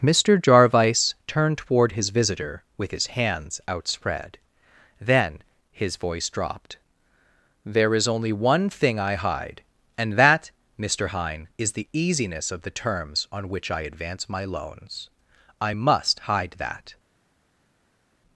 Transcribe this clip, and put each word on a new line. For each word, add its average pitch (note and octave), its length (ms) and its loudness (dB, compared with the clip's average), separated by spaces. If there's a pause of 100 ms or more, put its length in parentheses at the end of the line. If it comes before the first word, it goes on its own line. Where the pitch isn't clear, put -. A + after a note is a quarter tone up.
Mister E3+ 360 6
Jarvice A#2+ 720 6 (140)
turned D#3 320 0
toward A#2+ 320 2
his G2+ 180 -4
visitor G2 540 -2 (120)
with G2+ 140 -6
his - 180 -4
hands F2+ 600 -4
outspread. E2+ 720 -6 (600)
Then G#2+ 440 0 (280)
his F#2+ 240 -4
voice E2+ 320 -6
dropped. - 520 -8 (840)
"There A2 300 2
is A2 140 2
only A2+ 260 -2
one C3 340 2
thing B2 320 -2
I G2+ 140 -2
hide, E2+ 480 -6 (380)
and A2 140 -2
that, C#3+ 360 4 (260)
Mister G#2 340 -4
Hine, D#2+ 460 -8
is - 180 -4
the G#2+ 200 -8
easiness C#3+ 560 -2
of F2+ 140 -10
the F#2+ 80 -8
terms E2 600 -4
on G2 160 -8
which F#2 220 -6
I D#2+ 120 -4
advance E2 460 -10
my F#2+ 160 -6
loans. F2 680 -10 (480)
I G#2+ 160 -2
must A2 460 0
hide F#2+ 400 -2
that. - 340 -10 (1400)